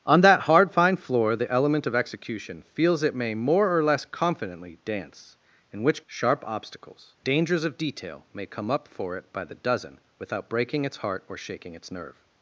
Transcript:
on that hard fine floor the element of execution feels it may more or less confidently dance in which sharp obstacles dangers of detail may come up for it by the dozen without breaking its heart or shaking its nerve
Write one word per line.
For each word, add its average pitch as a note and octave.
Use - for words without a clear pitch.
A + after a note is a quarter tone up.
on D#3
that F#3+
hard E3+
fine F3+
floor A#2
the A2+
element C#3+
of A#2
execution G#2+
feels D#3+
it C#3
may A#2+
more E3+
or D#3+
less D3
confidently F2+
dance -
in G#2
which D3+
sharp -
obstacles -
dangers D#3
of D3+
detail F#2
may G2+
come G#2
up C#3+
for F#2
it -
by F#2
the -
dozen F2+
without G2+
breaking B2
its C#3
heart F#2+
or F#2
shaking F2
its -
nerve E2